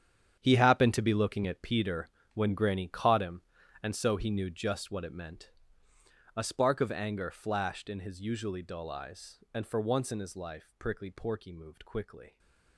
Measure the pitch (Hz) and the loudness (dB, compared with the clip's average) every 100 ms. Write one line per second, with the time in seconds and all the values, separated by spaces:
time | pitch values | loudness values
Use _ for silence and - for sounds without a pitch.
0 | _ _ _ _ 131 123 127 127 120 113 | _ _ _ _ 4 8 8 8 6 6
1 | 110 104 101 104 95 87 - 117 98 82 | 2 4 2 0 -4 -4 -2 0 0 -4
2 | - _ _ - 107 98 107 95 90 - | -8 _ _ 0 0 4 2 2 -2 2
3 | 120 110 90 87 _ _ - - 107 104 | 4 4 2 -8 _ _ -20 -8 -6 0
4 | 117 101 110 101 92 82 104 101 - 98 | 0 0 0 -2 -2 -4 -4 -4 -6 -8
5 | 82 82 82 85 - _ _ _ _ _ | -8 -10 -12 -14 -20 _ _ _ _ _
6 | _ _ - - 113 - 127 135 127 85 | _ _ -10 -8 -6 2 2 4 0 -2
7 | 107 104 87 - 110 104 92 - - 101 | -4 -4 -6 -8 -4 -2 -2 -6 -10 -8
8 | 95 92 104 113 107 90 85 87 80 71 | -10 -8 -6 -4 -4 -6 -8 -10 -8 -8
9 | 67 - - - _ 113 107 113 107 131 | -10 -14 -20 -20 _ -8 -4 -2 0 0
10 | 123 110 95 95 85 80 _ _ 117 104 | 0 -6 -8 -8 -10 -10 _ _ -8 -6
11 | 98 - 113 110 95 85 78 - - 110 | -10 -8 -6 -6 -8 -16 -16 -20 -10 -10
12 | - 80 - _ _ _ _ | -10 -16 -20 _ _ _ _